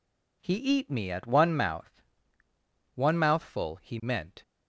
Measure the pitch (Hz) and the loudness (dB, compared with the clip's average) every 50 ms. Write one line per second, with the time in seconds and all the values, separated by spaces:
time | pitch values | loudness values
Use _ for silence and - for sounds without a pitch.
0 | _ _ _ _ _ _ _ _ _ - 185 226 269 269 277 277 - - 143 120 | _ _ _ _ _ _ _ _ _ -2 -2 0 2 0 0 0 0 -2 -4 -4
1 | 98 90 90 92 - 117 123 143 160 170 165 143 110 85 80 82 - - _ _ | -2 -4 -6 -6 -4 2 4 4 4 4 2 0 0 0 -2 -6 -10 -16 _ _
2 | _ _ _ _ _ _ _ _ _ _ _ _ _ _ _ _ _ _ _ 127 | _ _ _ _ _ _ _ _ _ _ _ _ _ _ _ _ _ _ _ 0
3 | 131 151 170 170 160 151 156 165 - - - 104 87 78 82 - _ - 117 110 | 0 2 2 2 2 2 2 0 -2 -6 -4 -4 -4 -4 -6 -10 _ -10 -10 -6
4 | 113 123 123 101 78 87 _ - _ _ _ _ _ | -4 -4 -4 -4 -6 -10 _ -20 _ _ _ _ _